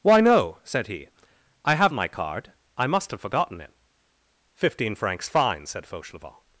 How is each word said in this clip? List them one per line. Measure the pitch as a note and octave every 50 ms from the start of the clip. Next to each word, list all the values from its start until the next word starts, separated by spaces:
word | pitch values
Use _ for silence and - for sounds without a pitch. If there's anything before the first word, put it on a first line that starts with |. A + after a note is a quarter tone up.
"Why, | - G3+ A3 A3
no," | A3 A#3+ A#3+ F#3+ G2 E2 D#2+ - _
said | - - C3 G#2+
he, | G#2 G2 D#2 C2+ _ _ _ _ _ _ _ _ _ _ _ -
"I | - D#3
have | D3+ G3+ F#3+
my | D#3 A2+ F2+ -
card. | - - E2+ D2+ D2+ G#2 - - _ _ _ _ _
I | - B2
must | C3+ F3 G3 - -
have | - G#2
forgotten | - G2 - D3 F3 - F#2+ E2+
it." | D2+ - _ _ _ _ _ _ _ _ _ _ _ _ _ _ _ _ _
"Fifteen | _ - E3 - - B2+ A2 G#2
francs | - A2+ G2 F#2 F2 -
fine," | - - D#3 C3+ A#2 F2+ D2+ D2+
said | - - F#2+ D#2+
Fauchelevent. | - - E2+ D2+ - - E2 D2+ D2 - _ _ _ _ _